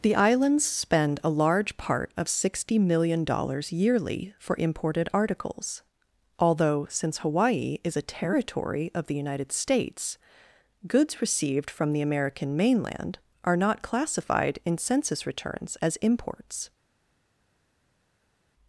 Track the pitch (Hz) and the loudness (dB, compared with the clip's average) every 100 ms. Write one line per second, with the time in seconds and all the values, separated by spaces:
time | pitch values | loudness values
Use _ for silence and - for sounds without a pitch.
0 | 220 196 202 254 277 294 - - - 160 | 4 4 4 6 4 4 2 -2 2 2
1 | 147 143 165 151 156 180 214 - - 127 | 4 2 0 2 4 2 -2 -6 -2 -2
2 | - - 170 - 190 - - 220 185 165 | -2 -6 -4 0 -2 -4 0 2 4 4
3 | 165 165 156 123 135 135 - 165 208 240 | 2 2 0 0 -2 -4 -6 0 2 2
4 | 151 - 190 _ - - 165 156 160 160 | 0 -6 -8 _ -6 0 0 0 -2 -2
5 | 170 196 214 185 - - - - _ _ | 0 0 0 -2 -6 -8 -10 -12 _ _
6 | _ _ _ - 170 160 156 147 143 - | _ _ _ 2 2 4 2 2 -2 -4
7 | 160 - 156 156 240 180 123 151 170 147 | -4 -2 -2 2 2 2 -2 -4 -4 -4
8 | - - 165 269 - - - 143 165 175 | -6 -6 0 0 0 -4 -4 -4 -4 -6
9 | 160 143 143 139 135 - - 262 - - | -4 -4 -2 -4 -4 -4 0 0 0 -6
10 | - - _ - - _ _ _ 180 254 | -10 -10 _ -20 -20 _ _ _ 0 2
11 | 302 - 226 - 147 135 - - 151 151 | 2 0 -2 -2 0 -2 -4 -2 0 0
12 | 147 147 139 - 143 147 226 240 - - | 0 0 -2 -4 -4 2 4 2 0 -6
13 | - 185 _ _ 180 175 202 - - 233 | -8 -8 _ _ 0 2 2 0 -2 -2
14 | 311 - - - 143 - - 170 - 262 | -2 -4 0 2 2 -2 -2 -2 0 0
15 | - 147 - - - - - - 165 - | 0 -4 -4 -6 -8 -8 -10 -4 -2 2
16 | 220 240 - - - - - _ _ _ | 2 2 -2 -10 -12 -12 -12 _ _ _
17 | _ _ _ _ _ _ _ _ _ _ | _ _ _ _ _ _ _ _ _ _
18 | _ _ _ _ _ _ | _ _ _ _ _ _